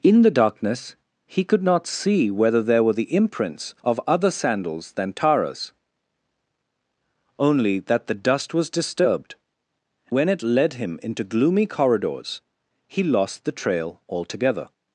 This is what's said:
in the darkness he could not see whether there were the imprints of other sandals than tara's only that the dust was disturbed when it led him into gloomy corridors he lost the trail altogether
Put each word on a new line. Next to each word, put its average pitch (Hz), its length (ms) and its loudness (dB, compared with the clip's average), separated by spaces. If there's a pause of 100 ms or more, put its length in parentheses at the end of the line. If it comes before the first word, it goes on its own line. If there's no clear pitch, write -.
in 220 200 8
the 226 80 6
darkness 120 640 0 (320)
he - 160 -2
could 185 180 2
not 180 240 2
see 175 460 0
whether 110 320 2
there 117 200 2
were 110 140 2
the 113 160 -4
imprints 156 720 -2
of 120 240 0
other 175 240 2
sandals 90 640 -4
than 95 180 -4
tara's 110 600 -2 (1600)
only 123 420 2
that 117 280 -2
the 110 60 -4
dust 127 400 -2
was 165 160 -2
disturbed 120 680 -2 (760)
when 147 180 2
it 190 120 -2
led 127 320 0
him 95 280 -6
into 113 220 -6
gloomy 147 420 0
corridors 98 760 -2 (460)
he - 160 -4
lost 127 420 0
the 151 80 -4
trail 85 560 -4
altogether 92 600 -4 (260)